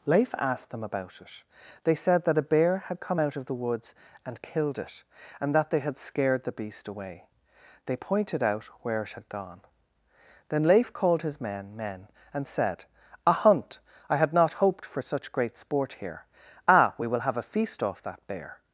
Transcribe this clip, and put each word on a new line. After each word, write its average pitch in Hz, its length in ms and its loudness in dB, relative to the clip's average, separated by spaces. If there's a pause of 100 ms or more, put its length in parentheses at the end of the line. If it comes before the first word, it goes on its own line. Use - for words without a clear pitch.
"Leif 196 320 4
asked 127 320 -4
them 113 120 -8
about 95 380 -6
it. - 220 -20 (400)
They 165 100 4
said 175 320 2
that 156 120 4
a 151 100 0
bear 170 400 4
had 175 120 -8
come 175 220 -2
out 147 160 0
of 135 120 -8
the 135 80 -4
woods 120 400 -4 (300)
and 120 160 -10
killed 147 380 -2
it, - 240 -10 (380)
and 143 120 0
that 156 180 4
they 151 100 2
had 131 160 -4
scared 131 480 0
the 120 80 -4
beast 107 340 -10
away. 95 400 -12 (580)
They 127 120 -2
pointed 190 480 -2
out 107 220 0 (180)
where 110 200 -2
it 104 100 -10
had - 140 -16
gone. 95 340 -10 (880)
Then 151 160 0
Leif 208 280 6
called 170 300 2
his 147 180 -6
men 101 340 -8
men 101 340 -8 (220)
and 143 160 -6
said: 101 380 -2 (400)
"'A 175 60 6
hunt! 175 480 4 (280)
I 147 100 0
had 151 160 2
not 165 280 4
hoped 190 240 2
for - 160 -6
such - 320 -6
great 120 240 -2
sport 139 380 -4
here. 85 340 -12 (400)
Ah, 156 320 6
we 117 80 -2
will 117 140 0
have 120 160 -2
a 117 140 -8
feast 214 300 -2
off 101 220 -2
that - 240 -12
bear!' 87 340 -10 (140)